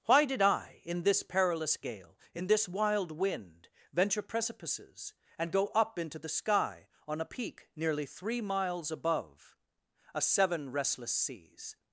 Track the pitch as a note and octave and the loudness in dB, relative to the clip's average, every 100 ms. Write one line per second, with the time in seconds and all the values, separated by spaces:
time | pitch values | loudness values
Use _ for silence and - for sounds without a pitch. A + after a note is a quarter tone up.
0 | - C4+ C#4+ C4 G3 D3+ - - - F3 | 8 6 6 4 4 4 -2 -14 -4 0
1 | E3+ G3 - F#3 F#3 E3 D#3 - C3 G#2 | 2 2 0 2 2 2 -2 -2 -4 -8
2 | E2 _ - - F3+ G#3 F#3 F#3+ G#3+ G#3 | -14 _ -12 -6 2 2 2 0 2 2
3 | F3 D#3 G3 D3 F#2 E2 - _ _ - | -2 -2 -2 -2 -10 -20 -20 _ _ 0
4 | G3+ G#3+ - A3+ A3+ - D#3+ - C#2 - | 2 0 -2 -4 -4 -6 -8 -8 -10 -14
5 | - _ _ - E3+ F#3+ G3 G#3+ G#3 - | -16 _ _ -6 0 0 2 2 2 0
6 | E3 D#3 D#3 - - G#3 C3 F2 - _ | -6 -6 -6 -4 2 2 2 -6 -20 _
7 | - D#3 D#3+ - G#3+ - - - D#3+ D3+ | -6 -4 -4 -4 -6 -8 -18 -2 0 0
8 | C#3+ - G3+ A#3+ G#3 G3 F#3 F3+ D3+ D3+ | -4 -6 -4 -4 -2 0 0 -2 -6 -2
9 | E3 D3+ E2 C#2+ - _ _ _ _ _ | 0 0 -2 -18 -20 _ _ _ _ _
10 | - D#3 - - F#3+ E3 C#3 C#3 C3+ - | -8 -4 0 2 2 2 -2 -2 -2 -4
11 | A#2+ - - A2+ D#2+ E2+ - - _ | -4 -4 -4 -8 -16 -16 -16 -16 _